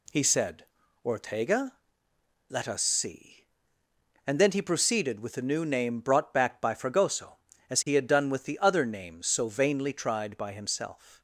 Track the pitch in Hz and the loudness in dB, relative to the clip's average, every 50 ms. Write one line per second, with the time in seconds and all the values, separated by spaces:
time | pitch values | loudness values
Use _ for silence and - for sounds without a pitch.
0 | _ - - 151 135 - - 135 107 90 - - - _ _ _ _ _ _ _ | _ -4 -4 0 0 2 2 2 0 -2 -6 -14 -20 _ _ _ _ _ _ _
1 | _ 120 113 104 - - 107 110 117 139 202 247 277 262 _ _ _ _ _ _ | _ -6 -6 -4 -6 -6 -4 -4 0 2 2 0 0 -4 _ _ _ _ _ _
2 | _ _ _ _ _ _ _ _ _ _ 135 127 113 120 104 92 - - - - | _ _ _ _ _ _ _ _ _ _ -8 -6 -6 -4 -4 -2 -2 -2 -2 -2
3 | - 104 82 - - - - _ _ _ _ _ _ _ _ _ _ _ _ _ | -4 -6 -10 -14 -20 -20 -20 _ _ _ _ _ _ _ _ _ _ _ _ _
4 | _ _ _ _ _ - 143 147 196 208 175 196 - - 175 147 - - 240 220 | _ _ _ _ _ -2 4 6 6 6 6 0 0 0 0 0 2 2 2 2
5 | 170 131 113 104 110 120 - 143 123 131 143 160 165 151 139 123 123 120 117 117 | 0 0 -2 -4 -8 -8 -6 -4 -2 -2 -2 -2 0 0 0 0 0 -2 -2 -4
6 | - 135 135 147 147 - - 135 127 120 - _ - 113 110 - - 131 123 190 | 2 4 4 4 2 2 0 2 2 2 0 _ -2 -2 -2 -2 -6 0 2 2
7 | 196 160 - - - - - _ _ _ _ _ _ _ 127 - - 147 143 143 | 2 2 0 -6 -10 -14 -20 _ _ _ _ _ _ _ -4 -2 0 2 2 2
8 | 135 117 143 143 143 139 135 131 - - 147 - 196 196 185 175 135 117 107 98 | 4 4 2 4 4 2 -2 -4 -4 -8 -4 2 2 4 4 4 0 0 -4 -8
9 | 92 85 82 82 85 - - - 120 113 101 123 135 143 147 135 135 143 131 - | -12 -14 -14 -8 -4 -2 0 0 -2 -2 2 2 2 2 2 0 -2 -4 -6 -4
10 | - 127 113 107 107 104 101 - 107 101 101 104 104 101 - - 113 95 - _ | -4 -2 -2 -2 -4 -6 -8 -10 -10 -10 -8 -6 -6 -4 -4 -4 -6 -10 -12 _
11 | - - - _ | -20 -20 -20 _